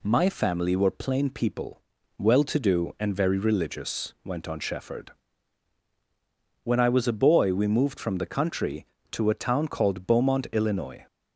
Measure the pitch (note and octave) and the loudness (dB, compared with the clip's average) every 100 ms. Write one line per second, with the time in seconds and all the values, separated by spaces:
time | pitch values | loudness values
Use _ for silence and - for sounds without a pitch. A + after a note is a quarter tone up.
0 | G2+ A#2+ F#3 - G2+ F2 F2 F#2 F#2+ - | 2 2 2 0 -2 0 0 2 2 0
1 | - C3 C#3 C3+ A2 - B1+ - _ _ | -4 -2 -2 -2 -4 -4 -10 -12 _ _
2 | _ - G2+ B2+ C#3+ D3+ A2 F2 E2 - | _ 0 4 4 2 0 2 2 0 -4
3 | G#2 F#2+ F#2+ G2 A2 G#2 D#2+ D2+ - - | -4 0 0 2 2 0 -2 -6 -8 -8
4 | - _ F#2+ F2 E2+ D#2+ - E2 - A#1 | -10 _ -8 -8 -6 -8 -6 -8 -8 -12
5 | - - _ _ _ _ _ _ _ _ | -12 -20 _ _ _ _ _ _ _ _
6 | _ _ _ _ _ _ A#2 A#2+ B2 B2+ | _ _ _ _ _ _ -2 2 4 4
7 | A#2+ G#2+ C#3 E3 G2+ F#2 G#2 A2 C#3 - | 0 2 4 6 4 2 2 2 0 -2
8 | A2+ F#2 E2+ - E3 - F2 D2 - _ | -6 -4 -4 -2 -4 -2 -6 -6 -14 _
9 | _ - G#2+ G#2+ - B2+ D#3 - G2+ F#2+ | _ -2 -2 0 -2 -2 -2 0 0 0
10 | F#2 A#2 C3+ C3+ - A2 G#2+ G2 C2+ - | 2 2 4 0 -2 -2 0 -2 -6 -10
11 | - _ _ | -20 _ _